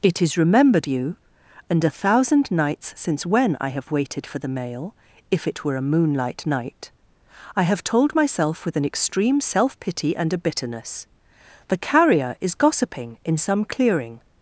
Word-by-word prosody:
It 190 -3 +3
is 170 -5 +1
remembered 180 - +5
you, 135 +4 -3 0.5
and 165 -2 +2
a 165 - +3
thousand 250 - +2
nights 155 -3 -2
since 160 -1 -3
when 220 - +3
I 135 - -3
have 135 +1 -8
waited 145 -3 -3
for 145 - -8
the 140 - -8
mail, 130 - -7 0.4
if 185 -4 0
it - - -5
were 140 -3 -2
a - - -5
moonlight 145 -4 0
night, 135 -5 -5 0.6
I - - +3
have 185 +1 0
told 255 +7 +2
myself 180 - 0
with 165 - -4
an 150 - 0
extreme 220 - +1
self 265 -1 0
pity 170 -6 -3
and 170 +1 -2
a - - 0
bitterness, 125 -9 -5 0.6
'The 190 - 0
carrier 165 - +4
is 185 -2 -1
gossiping 230 - 0
in 160 -1 0
some 195 +6 0
clearing.' 165 - -1
165 Hz, 170 wpm, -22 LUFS, 140-210 Hz, 0.6 s, remembered